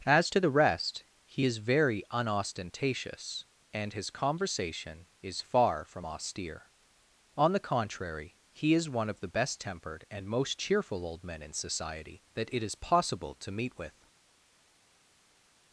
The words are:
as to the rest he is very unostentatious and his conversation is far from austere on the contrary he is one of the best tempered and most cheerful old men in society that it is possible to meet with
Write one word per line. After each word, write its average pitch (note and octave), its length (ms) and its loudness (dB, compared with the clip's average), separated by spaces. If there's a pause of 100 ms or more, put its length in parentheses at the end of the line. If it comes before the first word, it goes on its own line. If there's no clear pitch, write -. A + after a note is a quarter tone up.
as D3+ 260 6
to G3+ 100 4
the F3 100 4
rest C3 540 4 (220)
he C3+ 200 0
is A#2+ 140 2
very A#2+ 540 2
unostentatious A2 1300 -4 (280)
and G#2 200 -4
his G#2 160 -6
conversation G2+ 960 -2 (160)
is F#2+ 200 -8
far F#2 420 4
from F2+ 220 -12
austere D#2+ 600 -8 (720)
on D#3 180 4
the G3+ 80 2
contrary F2+ 760 -2 (160)
he D#3 220 4
is E3 160 2
one A2+ 180 0
of G2+ 120 -6
the G2 80 -6
best A2+ 300 0
tempered D#2+ 520 -10
and G2 160 -8
most A#2+ 320 0
cheerful C#3+ 480 0
old E2+ 180 -8
men E2+ 160 -8
in D2+ 140 -14
society D#2+ 680 -6 (120)
that A2+ 180 -2
it B2 100 0
is G#2 120 -4
possible G2 600 0
to - 140 -12
meet A2+ 280 -4
with - 240 -12 (1700)